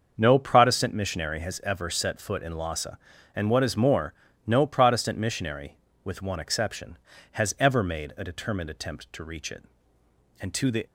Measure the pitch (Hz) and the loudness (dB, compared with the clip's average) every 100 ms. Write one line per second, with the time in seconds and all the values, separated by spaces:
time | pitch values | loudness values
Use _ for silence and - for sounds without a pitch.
0 | _ - 110 135 - 123 120 - 123 107 | _ 4 6 6 6 8 8 4 -2 -2
1 | 98 92 78 78 82 - 98 95 85 - | -4 -4 -4 -4 -6 -8 -6 -4 -4 -2
2 | 95 - - 95 82 80 80 82 - - | -4 -6 -6 -6 -6 -6 -6 -6 -8 -14
3 | _ - _ - 104 123 131 101 131 110 | _ -20 _ -4 2 2 2 2 2 2
4 | 76 _ _ _ - 120 147 - 123 120 | 0 _ _ _ 2 2 4 6 6 6
5 | - 92 110 - 82 71 71 _ _ _ | -2 -2 -4 -4 -6 -8 -12 _ _ _
6 | 95 - 95 87 76 - 107 - - 87 | -12 -8 -6 -6 -4 -2 -2 -4 -14 -18
7 | _ - - - 107 - 139 123 92 80 | _ -20 -14 -2 -2 4 4 4 0 -4
8 | 73 - 92 - - 98 82 82 87 76 | -8 -10 -10 -8 -6 -4 -6 -8 -10 -10
9 | - - 80 82 - - _ _ _ _ | -14 -14 -12 -10 -10 -14 _ _ _ _
10 | _ _ _ _ 98 - 135 113 - | _ _ _ _ -8 -2 -2 -2 -4